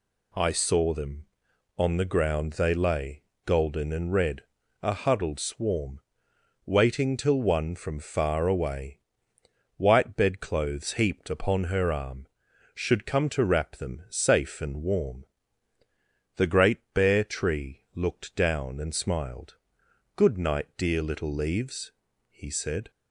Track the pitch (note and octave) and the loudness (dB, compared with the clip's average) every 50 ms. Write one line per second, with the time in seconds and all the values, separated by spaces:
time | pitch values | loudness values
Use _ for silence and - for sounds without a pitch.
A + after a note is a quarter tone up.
0 | _ _ _ _ _ _ _ G2 F2 E2+ E2 - - - F#2+ E2+ E2 E2 D#2+ D2+ | _ _ _ _ _ _ _ 0 0 2 2 0 0 2 2 4 4 2 0 -2
1 | D2 C#2 D2 D2 D2+ _ _ _ _ _ _ _ _ _ _ - F2 F2 E2+ F2 | -4 -6 -8 -12 -14 _ _ _ _ _ _ _ _ _ _ 0 0 2 2 0
2 | F#2+ F2+ G2 F2+ D#2 D#2 D#2 D2+ D#2 D#2 D2+ - F2 E2+ E2+ E2+ F2 F2 E2 D2 | 0 0 2 2 2 2 0 0 -2 -4 -2 0 2 2 2 2 2 0 0 -2
3 | C2+ C#2 D2 - _ _ _ _ _ - F2+ E2 D#2 D#2 D2 D#2 D2 D2+ D#2 E2 | -4 -8 -12 -16 _ _ _ _ _ 2 2 2 2 0 -2 -4 -4 -4 -4 -4
4 | E2+ F2 F#2 G2 F2+ D#2 C#2 C2+ _ _ _ _ _ _ _ _ - G2+ G2+ - | -2 0 0 2 2 0 -2 -6 _ _ _ _ _ _ _ _ -4 -4 -4 0
5 | - C3+ C3 G#2 F2+ D#2 D2 C#2+ - - - - A2+ A2 F#2 D#2+ C#2+ C2+ C#2 C#2 | 2 0 2 2 0 -4 -4 -6 -8 -10 -6 -4 -2 -2 0 -2 -4 -6 -12 -14
6 | _ _ _ _ _ _ _ _ _ _ _ _ _ - F#2 G2+ G#2+ A#2+ - - | _ _ _ _ _ _ _ _ _ _ _ _ _ 2 4 4 4 4 2 0
7 | C3+ C3+ C3+ B2+ - D3 C#3+ C3+ A#2+ G2 E2+ D#2 D#2 D#2+ F2 - - - D#2 D2 | -2 -2 -2 0 2 2 2 2 4 2 2 2 2 -2 -6 -6 -6 -8 -8 -8
8 | - - - F2+ D#2 D2+ D#2 D#2 E2 F2+ F#2+ F2+ D#2+ C#2+ C#2 C2+ C2+ C2+ C2+ _ | -10 -6 -2 0 0 0 0 0 2 2 2 0 0 -2 -4 -6 -10 -12 -16 _
9 | _ _ _ _ _ _ _ _ _ _ _ _ _ _ _ - F#2 G2+ A2 B2+ | _ _ _ _ _ _ _ _ _ _ _ _ _ _ _ 2 4 6 6 6
10 | - - G#2 - G#2 G2 F#2+ - - - - D#2+ D2+ D2 C#2+ D2 - - - - | 4 0 0 0 0 0 0 -2 -8 -4 -2 -2 0 -2 -4 -6 -6 -6 0 0
11 | A2+ G2 F2 _ _ - F#2 - - - G2 F#2+ F#2 F2 G2 F#2+ F#2 F2 D#2 C#2+ | 0 0 0 _ _ -8 -6 -4 0 0 0 0 0 -2 -2 0 0 0 0 -2
12 | C2+ C2 C2 C2+ C2+ _ _ _ _ _ _ _ _ _ _ - - - A#2+ A2 | -4 -8 -10 -14 -16 _ _ _ _ _ _ _ _ _ _ -10 0 0 0 0
13 | - - - C#3 D3+ D3 - - A#2+ F#2 F2+ D#2+ D2 _ - - - C2 B1 D#2 | 0 -2 0 0 0 0 0 0 2 4 4 2 2 _ -8 -10 -10 -10 -10 -12
14 | E2+ - - - - - A#2+ E2+ C#2 - - - D#2+ C#2+ C#2 D2 D#2 F2+ G2 F2+ | -14 -10 -6 -2 2 4 4 4 2 -2 -8 -8 -8 -6 -6 -4 -2 -2 -2 -2
15 | D2 C2+ B1 C2 C2 _ _ _ _ _ _ _ _ _ _ _ _ _ _ _ | -2 -4 -8 -12 -16 _ _ _ _ _ _ _ _ _ _ _ _ _ _ _
16 | _ _ _ _ _ _ _ - F#2+ E2+ F2 F#2 F#2 G#2 A#2 - _ _ _ G2 | _ _ _ _ _ _ _ -2 0 4 6 6 6 6 4 0 _ _ _ 2
17 | F#2+ G2 G2+ G#2 G#2 _ - - - F#2 D#2 D2 C#2 C2+ C2+ _ _ _ _ F2 | 4 4 4 4 2 _ -6 -2 -2 0 0 -2 -6 -10 -14 _ _ _ _ -2
18 | F2 F2 - _ - - _ - F2+ E2 D#2+ D2+ C2+ C2 C2+ C#2+ D2+ D#2+ - - | -2 -2 -2 _ -20 -10 _ 0 2 2 2 -2 -4 -6 -8 -6 -6 -6 -6 -4
19 | - G2 F2 D#2+ C#2+ B1+ B1 C2 - - _ _ _ _ _ _ _ _ _ _ | -2 -2 -2 -2 -2 -6 -10 -14 -16 -18 _ _ _ _ _ _ _ _ _ _
20 | _ _ _ - G#3 F#3+ A2 F#2 F2 D#2 D2 D2 D2 _ _ - F2+ E2+ E2 D#2+ | _ _ _ 4 4 4 4 2 0 0 0 0 -2 _ _ -4 -2 0 0 0
21 | D#2+ D#2 D2+ - D#2+ D2+ D2 D2 D2+ D#2 E2+ G#2 B2 C3+ - - - - _ _ | 0 -2 -4 -4 -4 -6 -4 -2 -2 -2 -2 -2 -4 -6 -10 -14 -14 -14 _ _
22 | _ _ _ _ _ _ _ _ - C#2+ - - - D2+ D2+ F#2+ A#2 - _ _ | _ _ _ _ _ _ _ _ -12 -8 -8 -6 -6 -4 -6 -6 -6 -10 _ _
23 | _ _ | _ _